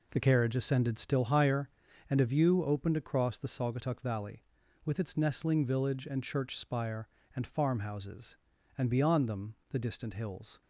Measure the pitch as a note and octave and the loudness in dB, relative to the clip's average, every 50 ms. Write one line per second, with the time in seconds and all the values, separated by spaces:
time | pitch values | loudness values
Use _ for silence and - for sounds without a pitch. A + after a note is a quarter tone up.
0 | _ _ - C3+ - C3+ C3 B2 A#2 A#2 A2+ B2+ - - C#3 B2 A#2+ A#2 A2 - | _ _ -4 0 4 4 4 4 4 2 0 -2 0 2 2 2 2 2 0 -2
1 | - - C#3+ B2+ B2 A2 C#3+ D3 D3 C#3 C#3 C#3 C#3 - _ _ _ _ - - | -2 0 2 2 2 4 4 4 4 4 2 0 -2 -6 _ _ _ _ -20 -20
2 | - - C#3 C3+ C3+ A2+ C3+ D3 D#3+ F3 F3+ F#3 D#3 C3+ D3 C#3+ - E3 D#3+ D#3 | -6 0 2 2 4 4 4 4 4 6 4 4 2 2 0 0 2 0 0 0
3 | - - - C3+ B2 B2 A#2 - - A#2+ - - B2+ A#2+ A#2 A#2+ - C3+ A#2+ - | -2 -2 0 0 0 0 -2 -4 -8 -8 -4 -2 -4 -2 -4 -4 -4 -6 -6 -4
4 | - B2 A2+ A2 G2+ G#2 G#2 G#2+ _ _ _ _ _ _ _ _ - D#3 C#3+ - | -4 -4 -2 -2 -4 -8 -12 -16 _ _ _ _ _ _ _ _ -4 -4 -2 -2
5 | F3 - - D#3 D3+ D3+ - - - D#3+ D#3+ D#3 C#3+ A#2+ C3 C3+ C3 C#3 C3+ C3 | -2 -2 0 2 2 2 0 0 0 2 2 2 2 2 2 0 2 0 -2 -4
6 | B2+ C3+ C#3 C3 B2+ - - C#3+ C3 - - - - _ B2+ A#2+ A#2 A2+ A2 A2 | -6 -4 -4 -4 -4 -2 -2 -2 -2 -2 -6 -10 -8 _ -4 -4 -2 -4 -4 -6
7 | A2 _ _ _ _ _ - B2+ A#2+ - - - D3 C3+ B2+ A2 G2+ G#2+ G#2 G#2 | -10 _ _ _ _ _ -6 -6 -6 -4 -2 0 0 2 0 0 -2 -4 -6 -8
8 | G2 G2+ F2 G#2+ A#2+ - - _ _ _ _ _ _ _ _ - C3 A#2 A#2+ B2+ | -8 -10 -12 -12 -14 -16 -18 _ _ _ _ _ _ _ _ -2 0 2 2 4
9 | C#3 D#3 E3+ D#3 C3+ A2 G#2+ G2 G2+ G#2+ G#2+ _ _ _ - B2+ A2+ A#2+ - - | 4 4 4 4 2 0 -2 -4 -6 -10 -12 _ _ _ -6 -4 -4 -4 -6 -4
10 | - A2 F#2 G2 A2+ G#2 F#2 G2+ A2+ - - - _ | -8 -8 -6 -6 -6 -6 -8 -10 -14 -16 -20 -20 _